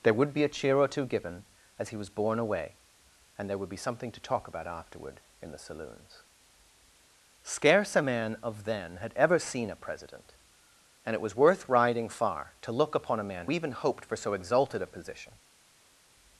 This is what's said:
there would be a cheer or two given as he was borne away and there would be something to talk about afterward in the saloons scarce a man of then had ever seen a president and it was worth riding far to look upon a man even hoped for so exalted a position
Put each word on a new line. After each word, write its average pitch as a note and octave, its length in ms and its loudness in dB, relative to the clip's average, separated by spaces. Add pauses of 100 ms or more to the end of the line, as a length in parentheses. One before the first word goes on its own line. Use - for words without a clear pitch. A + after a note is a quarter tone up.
there A#2 100 8
would C#3 200 4
be D3 100 2
a C#3+ 60 2
cheer C#3 280 2
or C#3+ 100 6
two C#3 180 -2
given F#2 400 -4 (320)
as A2 120 -6
he A#2 60 -8
was G#2 140 -8
borne A2 300 0
away G#2 380 -4 (600)
and G2+ 120 -6
there G2 80 -2
would F#2+ 120 -6
be F#2+ 80 -10
something A#2+ 340 -6
to - 80 -18
talk - 280 -4
about E2 200 -10
afterward E2 540 -12 (200)
in E2+ 100 -12
the D2 60 -12
saloons - 680 -16 (1200)
scarce G3 520 4
a F3 60 6
man A#2 440 0
of G#2+ 220 -6
then F#2 320 -4
had G#2 180 -8
ever D#3+ 240 6
seen A#2 320 -4
a D#2+ 60 -10
president - 580 -12 (680)
and A2+ 100 -2
it - 60 -2
was G2+ 160 -4
worth D#3+ 320 6
riding A#2+ 400 4
far F#2 540 -2
to A#2+ 100 -6
look C#3+ 240 2
upon A#2 240 0
a G2+ 100 -4
man F2+ 200 -8
even D#3+ 220 -2
hoped - 320 -2
for A2 120 -4
so G#2 180 -2
exalted G2+ 480 0
a F2 40 -4
position - 460 -14 (1080)